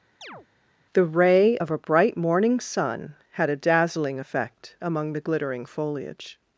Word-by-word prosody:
The 185 - +5
ray 180 +7 +5
of 170 -5 -5
a 155 - -1
bright 165 +11 +3
morning 185 +9 +2
sun 190 -7 -5 0.2
had 160 -3 -1
a 145 - -1
dazzling 165 -3 +1
effect 135 - -7
among 155 -3 -4
the 150 - -6
glittering 145 -7 -4
foliage. 150 0 -8
165 Hz, 135 wpm, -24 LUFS, 150-180 Hz, 0.2 s, The